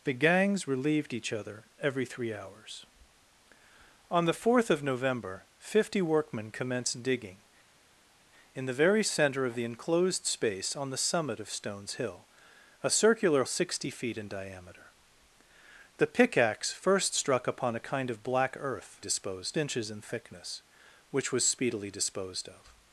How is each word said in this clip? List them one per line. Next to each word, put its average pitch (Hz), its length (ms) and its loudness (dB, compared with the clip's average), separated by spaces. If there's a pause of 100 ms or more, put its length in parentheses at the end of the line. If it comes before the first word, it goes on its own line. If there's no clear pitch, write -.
The 143 100 0
gangs 180 540 4
relieved 143 460 0
each 113 180 -4
other 104 340 -8 (140)
every 131 280 -2
three 117 260 -6
hours. 101 540 -14 (1200)
On 170 160 4
the 165 80 6
fourth 233 380 4
of 151 100 4
November 123 640 -2 (140)
fifty - 420 2
workmen 151 480 0
commenced 123 540 -4
digging, 110 380 -2 (1120)
in 131 100 -8
the 127 160 -4
very 196 240 6
center 135 400 2
of 120 100 -2
the 120 120 -2
enclosed 170 600 0
space 98 480 -2
on 139 160 -6
the 131 140 -4
summit 131 380 -2
of 98 80 -12
Stones 101 460 -10
Hill, - 300 -6 (560)
a 139 80 0
circular 185 540 4
sixty - 440 -4
feet 113 300 -6
in 104 80 -10
diameter. 95 640 -12 (1080)
The 151 100 2
pickaxe - 640 4
first - 420 0
struck - 320 0
upon 123 300 -2
a - 120 -8
kind 131 220 -2
of 107 140 -10
black 131 340 0
earth, 120 420 -8
disposed 95 580 -6
inches 131 360 -2
in 107 100 -12
thickness, - 640 -12 (480)
which 139 200 -2
was 123 140 2
speedily 107 460 0
disposed 95 580 -6
of. 95 240 -20 (200)